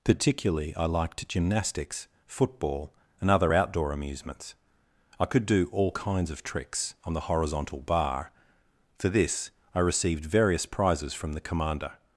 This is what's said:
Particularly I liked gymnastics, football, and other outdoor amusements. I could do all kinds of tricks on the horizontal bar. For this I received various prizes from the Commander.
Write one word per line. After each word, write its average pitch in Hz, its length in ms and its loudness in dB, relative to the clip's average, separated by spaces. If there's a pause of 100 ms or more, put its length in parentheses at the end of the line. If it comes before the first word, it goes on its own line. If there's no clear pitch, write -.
Particularly 85 720 2
I 85 100 0
liked 82 440 -2
gymnastics, 90 760 -2 (180)
football, 76 680 -2 (260)
and 92 100 0
other 90 240 6
outdoor 82 400 2
amusements. 71 640 -10 (680)
I 90 60 2
could 117 220 2
do 95 240 4
all 98 200 0
kinds 92 380 -2
of 76 140 -10
tricks - 500 -8 (100)
on 82 100 -6
the 80 140 -4
horizontal 76 520 -2
bar. 71 520 -2 (680)
For 98 100 0
this 95 400 0 (240)
I 90 60 2
received 85 460 0
various 95 420 2
prizes 82 460 0
from 76 200 -6
the 78 80 -6
Commander. 78 560 -4 (180)